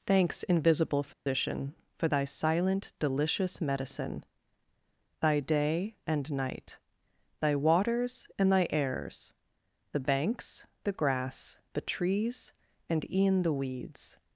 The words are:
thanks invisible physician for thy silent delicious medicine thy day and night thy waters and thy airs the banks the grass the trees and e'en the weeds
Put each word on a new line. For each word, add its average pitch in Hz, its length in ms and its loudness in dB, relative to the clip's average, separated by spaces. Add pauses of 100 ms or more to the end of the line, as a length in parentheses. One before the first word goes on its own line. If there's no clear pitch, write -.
thanks 190 340 4
invisible 156 640 2
physician - 720 -4 (240)
for 165 80 0
thy 143 180 2
silent 180 720 0
delicious 151 640 0
medicine - 640 -4 (960)
thy 151 180 2
day 151 560 0 (120)
and 151 240 0
night - 480 -6 (600)
thy 151 160 2
waters 208 720 0 (120)
and 190 120 4
thy 190 200 4
airs - 640 -2 (560)
the 147 80 0
banks 139 680 -2 (200)
the 202 60 0
grass 135 680 -2 (140)
the - 80 0
trees 208 680 -2 (380)
and 160 220 0
e'en 190 320 4
the 165 100 2
weeds 135 640 -6 (180)